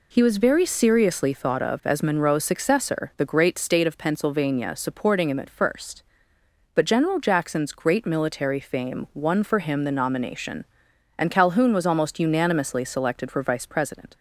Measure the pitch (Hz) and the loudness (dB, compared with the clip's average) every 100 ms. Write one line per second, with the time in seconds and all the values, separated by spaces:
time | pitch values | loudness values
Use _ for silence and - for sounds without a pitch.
0 | _ - 240 202 240 302 370 - 226 226 | _ 2 4 4 4 4 2 2 4 6
1 | 202 - 139 139 135 127 - - - 147 | 4 2 -2 -2 -2 -2 -4 -4 -2 0
2 | 156 151 147 147 - 185 - 277 - - | 0 2 2 2 0 -2 0 0 0 -6
3 | 139 - 147 151 170 - - 170 165 - | -8 -4 0 2 2 0 0 2 2 -2
4 | 160 151 151 147 139 131 101 - - - | -4 -2 -2 0 0 -2 -4 -6 -8 -2
5 | 208 196 160 135 - - 196 - - - | 0 0 0 -4 -8 -2 -2 -2 -16 -18
6 | _ _ _ _ _ _ _ - 160 226 | _ _ _ _ _ _ _ 0 2 2
7 | 339 381 220 180 - 165 147 - 160 202 | 2 0 2 0 0 -4 -4 -2 0 0
8 | 180 160 156 - 135 139 - 131 127 139 | 0 -2 -2 -2 -2 -2 -4 -6 -4 -8
9 | 120 143 156 190 208 214 160 143 143 139 | -10 -4 0 0 0 -2 0 -2 -2 0
10 | 127 131 120 - - 78 - _ _ _ | 0 -2 -6 -8 -10 -10 -14 _ _ _
11 | _ - 165 196 180 180 254 196 175 160 | _ -4 0 4 4 4 2 2 2 0
12 | 151 - 160 156 175 160 131 127 127 135 | -2 -2 0 2 2 0 -2 -6 -4 -2
13 | 127 123 127 143 135 123 - - 147 - | -4 -4 -6 -4 -4 -6 -4 -6 -6 -8
14 | - _ | -20 _